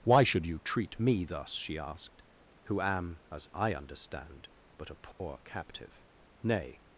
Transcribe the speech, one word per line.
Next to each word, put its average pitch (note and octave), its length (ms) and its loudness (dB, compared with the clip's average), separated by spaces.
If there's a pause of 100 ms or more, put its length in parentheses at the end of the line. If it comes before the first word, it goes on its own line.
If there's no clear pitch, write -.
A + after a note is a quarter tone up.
"Why B2+ 200 10
should F2+ 240 4
you E2 120 -2
treat - 400 -2
me A2 260 4
thus," D2+ 320 -6
she - 220 -4
asked, D#2 460 -10 (400)
"who G2 180 -2
am, F2+ 380 -2 (140)
as D2+ 200 -10
I G2 220 0
understand, C#2 720 -12 (300)
but D2+ 140 -12
a - 120 -16
poor - 400 -10
captive?" - 600 -12 (360)
"Nay F#2 380 -2 (200)